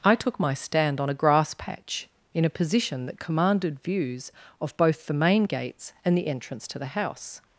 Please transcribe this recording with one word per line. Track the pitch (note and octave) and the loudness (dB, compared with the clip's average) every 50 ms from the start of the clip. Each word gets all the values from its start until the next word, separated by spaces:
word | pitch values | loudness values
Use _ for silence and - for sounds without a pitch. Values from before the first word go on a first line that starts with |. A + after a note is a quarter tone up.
| - | 6
I | G3 A3+ | 4 4
took | A#3 - B3+ - - | 4 2 -4 -2 0
my | F3 C#3 C3+ | -2 -2 -2
stand | - - - - D#3+ D#3 D3 C#3 C3+ | -4 -6 0 2 2 2 2 0 -2
on | C#3 C#3 | -2 -2
a | C#3+ | -2
grass | C#3 - D3+ D3 D#3 D#3 - - | 2 4 6 6 6 4 2 -6
patch | - - - - - _ - - - - _ _ _ _ _ _ | -12 -10 -12 -12 -12 _ -10 -10 -10 -10 _ _ _ _ _ _
in | E3 E3 | 0 0
a | D#3+ | 0
position | _ - F3 D3+ F3+ A#3+ A3+ - C#3+ B2+ B2+ | _ -2 -2 0 2 0 0 -2 -6 -6 -8
that | B2+ - - | -8 -10 -10
commanded | - - D#3+ D#3+ E3+ F#3+ G#3 G3 F#3 E3 D3 C3+ _ | -6 -2 0 2 2 2 2 2 0 -2 -6 -6 _
views | E3+ F#3+ G3 D3 B2 B2 B2+ - - _ - - - _ _ | -4 -2 -2 -2 -4 -6 -8 -12 -16 _ -20 -20 -20 _ _
of | D#3 D3 - | -8 -8 0
both | - E3+ D#3+ D#3 - - | 2 4 4 4 0 -4
the | - D3+ | -4 -2
main | C#3+ D#3 F3 G3 A3 | 2 4 4 4 4
gates | G#3+ F#3+ - B2 B2 B2+ - _ - - _ _ _ | 2 0 -2 -6 -6 -8 -10 _ -18 -20 _ _ _
and | F3+ F3 | 2 2
the | F3 - | 2 2
entrance | D3+ C3+ B2+ - - C3+ G#2+ - | -2 -4 -4 -6 -10 -12 -12 -10
to | - - C3 | -12 -10 -8
the | C3+ | -8
house. | C3+ - G#3 G3+ C3+ - - - - - - _ _ _ | -6 -4 -4 -4 -6 -8 -10 -16 -18 -18 -20 _ _ _